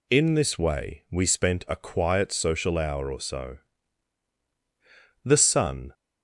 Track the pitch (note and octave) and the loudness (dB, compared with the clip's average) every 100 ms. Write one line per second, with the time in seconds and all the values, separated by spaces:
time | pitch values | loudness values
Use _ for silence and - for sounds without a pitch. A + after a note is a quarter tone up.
0 | _ B2+ D#3+ D#3 C#3+ - E2 C#2+ G1+ - | _ 4 4 2 0 0 0 0 -6 -14
1 | _ F2 F#2 - F2+ F2+ - D#2+ - - | _ -2 0 2 2 0 -4 -10 -6 -2
2 | E2+ F#2+ G2 - E2+ D#2+ F#2 E2 D#2 C#2+ | 0 2 0 -2 -2 0 -2 -2 -2 -2
3 | C2+ C2+ - C2+ B1+ C2 _ _ _ _ | -4 -6 -8 -8 -10 -14 _ _ _ _
4 | _ _ _ _ _ _ _ _ _ - | _ _ _ _ _ _ _ _ _ -20
5 | _ _ B2 C#3+ - C#3+ E2+ C2+ B1+ - | _ _ 2 4 4 2 -2 -4 -12 -18
6 | _ _ | _ _